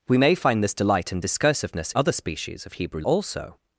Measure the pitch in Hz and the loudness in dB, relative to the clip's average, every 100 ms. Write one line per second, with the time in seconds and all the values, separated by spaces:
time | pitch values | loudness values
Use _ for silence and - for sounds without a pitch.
0 | - 127 139 175 143 110 104 - 101 98 | 4 6 6 4 2 2 0 2 2 2
1 | - 92 90 - 147 147 101 85 78 - | 0 -4 -4 0 0 0 -4 -6 -2 0
2 | 151 - - 78 - - 98 - 85 80 | 0 -2 -6 -8 -10 -12 -14 -8 -6 -4
3 | 80 180 - - - - _ | 0 0 -2 -10 -10 -16 _